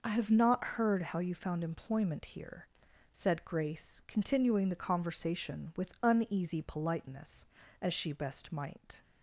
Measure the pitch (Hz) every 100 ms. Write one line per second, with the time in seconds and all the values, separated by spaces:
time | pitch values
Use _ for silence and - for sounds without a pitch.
0 | 233 214 208 220 233 247 - - 220 196
1 | 170 170 180 175 185 175 165 165 - 220
2 | 196 151 - - - - - _ - -
3 | _ - 196 170 - 165 151 160 - -
4 | - - - 269 247 208 190 175 - 175
5 | 170 - 165 175 - 151 147 170 180 -
6 | 233 233 226 196 175 160 - 151 160 165
7 | - 135 - - - - - - 180 -
8 | 160 147 139 - - 151 143 - - -
9 | _ _